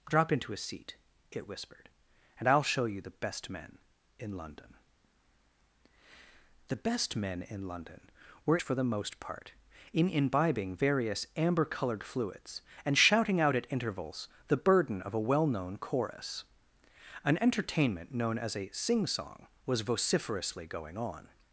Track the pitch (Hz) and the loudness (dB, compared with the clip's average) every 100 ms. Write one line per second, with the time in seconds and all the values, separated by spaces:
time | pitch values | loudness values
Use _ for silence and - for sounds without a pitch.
0 | - 156 160 139 - 101 - 92 - - | 4 4 4 0 0 -8 -8 -10 -14 -18
1 | _ _ _ - 98 95 - - - _ | _ _ _ -12 -10 -12 -12 -18 -20 _
2 | _ _ _ - 117 143 139 - 117 98 | _ _ _ -2 4 4 4 0 0 -2
3 | 92 - 107 - - 92 - - _ _ | -10 -6 -6 -6 -10 -12 -12 -20 _ _
4 | _ _ 110 92 78 73 - - _ _ | _ _ -8 -8 -10 -14 -20 -20 _ _
5 | _ _ _ _ _ _ _ _ _ _ | _ _ _ _ _ _ _ _ _ _
6 | - - - - - - - 127 233 233 | -20 -20 -20 -20 -20 -20 -8 -4 -2 -2
7 | - 117 98 90 - 101 95 87 82 - | -2 -2 -2 -4 -6 -8 -6 -8 -10 -16
8 | - - - - - 170 - 127 127 107 | -20 -20 -20 -4 2 2 2 0 2 0
9 | 101 - - - - - _ - - - | -4 -10 -10 -12 -12 -20 _ -20 -4 2
10 | 180 156 139 135 165 120 95 92 139 139 | 2 4 4 4 4 2 -2 0 2 2
11 | 113 101 - - 165 170 156 - 127 107 | 0 -4 -6 0 2 2 0 0 -2 -2
12 | - 131 104 - - - - - 147 139 | -4 -2 -2 -4 -14 -14 -16 -6 0 4
13 | - 214 220 185 151 127 - 131 117 95 | 6 6 4 4 4 4 0 -2 -2 -4
14 | 78 - - - - 135 190 190 147 98 | -8 -10 -14 -18 0 2 6 6 4 -2
15 | 101 110 110 143 160 107 90 101 - 135 | -2 -2 2 4 4 0 -4 -8 -2 0
16 | 110 - - - - _ _ _ _ - | -2 -6 -12 -12 -14 _ _ _ _ -20
17 | - - - 151 240 226 - - 135 87 | -18 -4 0 4 2 2 -2 2 2 0
18 | 85 120 117 113 113 104 95 - - 233 | -4 -2 -2 -2 -4 -4 -6 -6 0 0
19 | 175 - - - - _ - 123 110 117 | 0 -4 -8 -14 -20 _ -2 -2 0 -2
20 | - 170 - 101 - 92 82 87 78 92 | 2 0 0 -4 -4 -8 -8 -8 -8 -6
21 | 117 78 - _ _ | -6 -8 -16 _ _